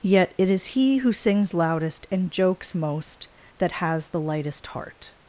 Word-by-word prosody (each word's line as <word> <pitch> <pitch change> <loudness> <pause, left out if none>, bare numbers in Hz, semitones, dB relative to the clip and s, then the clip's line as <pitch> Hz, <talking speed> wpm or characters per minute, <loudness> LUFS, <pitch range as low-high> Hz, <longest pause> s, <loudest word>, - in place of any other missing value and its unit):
Yet 195 -4 +4
it 190 +1 +3
is 190 -1 +1
he 265 +1 +3
who 250 -3 +3
sings 205 -2 +2
loudest 160 -2 -1
and 185 -2 -1
jokes 185 0 0
most 155 -3 -5 0.3
that 180 -2 0
has 160 -2 -2
the 170 - -3
lightest 155 -2 -5
heart. - - -12
180 Hz, 170 wpm, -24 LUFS, 160-195 Hz, 0.3 s, Yet